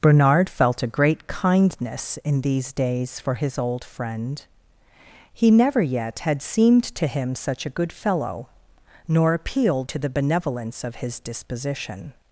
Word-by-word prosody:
Bernard 150 Hz, +4 st, +7 dB
felt 125 Hz, 0 st, +1 dB
a 125 Hz, -, -1 dB
great 145 Hz, +6 st, +1 dB
kindness 185 Hz, -, +1 dB
in 145 Hz, -2 st, +1 dB
these 135 Hz, -1 st, -2 dB
days 125 Hz, -1 st, -3 dB
for 130 Hz, -2 st, -3 dB
his 140 Hz, +1 st, -4 dB
old 125 Hz, 0 st, -3 dB
friend; 120 Hz, +4 st, -7 dB, 0.9 s
he 230 Hz, -1 st, +4 dB
never 240 Hz, +2 st, +6 dB
yet 120 Hz, -6 st, -4 dB
had 150 Hz, -4 st, -1 dB
seemed 235 Hz, +8 st, +5 dB
to 165 Hz, -, -1 dB
him 130 Hz, -3 st, -3 dB
such 130 Hz, 0 st, -5 dB
a 150 Hz, -, -8 dB
good 170 Hz, -1 st, -2 dB
fellow, -, -, -3 dB, 0.6 s
nor 160 Hz, 0 st, +4 dB
appealed 165 Hz, -, -1 dB
to 155 Hz, -, -6 dB
the 145 Hz, -2 st, -4 dB
benevolence 140 Hz, -6 st, -2 dB
of 120 Hz, -1 st, -7 dB
his 120 Hz, -1 st, -7 dB
disposition. 130 Hz, +4 st, -8 dB
140 Hz, 150 wpm, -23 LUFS, 125-165 Hz, 0.9 s, Bernard